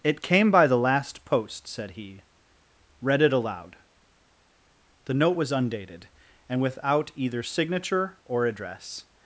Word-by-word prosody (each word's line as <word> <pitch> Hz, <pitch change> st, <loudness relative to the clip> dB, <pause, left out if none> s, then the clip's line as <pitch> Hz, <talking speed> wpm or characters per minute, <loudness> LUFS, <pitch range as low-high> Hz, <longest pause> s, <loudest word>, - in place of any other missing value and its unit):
"It 150 Hz, 0 st, 0 dB
came 195 Hz, +4 st, +5 dB
by 180 Hz, -5 st, +8 dB
the 125 Hz, -4 st, +3 dB
last 135 Hz, +3 st, 0 dB
post," 110 Hz, -, -3 dB
said 105 Hz, -6 st, -9 dB
he. 95 Hz, -1 st, -16 dB, 0.8 s
"Read 135 Hz, +3 st, +2 dB
it 150 Hz, -1 st, +6 dB
aloud." 120 Hz, -4 st, -3 dB, 1.3 s
The -, -, -4 dB
note 160 Hz, +6 st, +3 dB
was 155 Hz, -4 st, -2 dB
undated, 105 Hz, -9 st, -4 dB, 0.4 s
and 125 Hz, 0 st, -2 dB
without 140 Hz, +3 st, -1 dB
either 125 Hz, -3 st, -4 dB
signature 185 Hz, +5 st, -2 dB
or 120 Hz, -1 st, -1 dB
address. 105 Hz, -3 st, -9 dB
135 Hz, 135 wpm, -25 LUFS, 120-155 Hz, 1.3 s, by